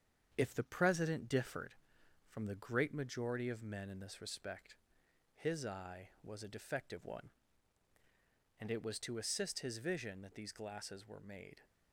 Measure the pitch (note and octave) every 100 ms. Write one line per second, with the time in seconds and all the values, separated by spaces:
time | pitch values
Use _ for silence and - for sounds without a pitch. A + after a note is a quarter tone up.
0 | _ _ _ - C3 - A#2 - F3+ E3+
1 | D#3+ D#3+ A#2 C3 - - F2 - - -
2 | - - - - G#2 G2+ - A#2+ D3 D3+
3 | C3 - A#2+ B2 B2 A2+ A2 G2+ G2 F#2+
4 | G2 - G#2+ - G2 F2+ - - _ -
5 | _ _ _ - D3+ D#3+ A#2+ F#2+ F#2 F#2
6 | F#2+ - - G#2+ G#2+ G#2+ - C#3 - F#2
7 | - A#2 - _ _ _ _ _ _ -
8 | - _ _ _ _ - G#2+ A2+ A2 G#2
9 | - A2+ G#2+ - G3 - C3 A2+ C#3+ F3
10 | A#2 F#2+ G2 - G#2 - G#2+ G#2 - G2
11 | G#2 G#2 G2+ G2 F#2+ - - _ _